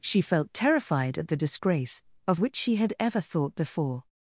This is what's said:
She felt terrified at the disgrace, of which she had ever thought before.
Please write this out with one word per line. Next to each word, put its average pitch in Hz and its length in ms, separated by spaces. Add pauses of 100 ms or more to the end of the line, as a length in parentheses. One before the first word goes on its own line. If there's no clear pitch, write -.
She - 200
felt 156 320
terrified 165 640
at 160 120
the 156 80
disgrace, 147 640 (240)
of 175 160
which 220 180
she 233 200
had 208 240
ever 226 220
thought 147 340
before. 143 480 (200)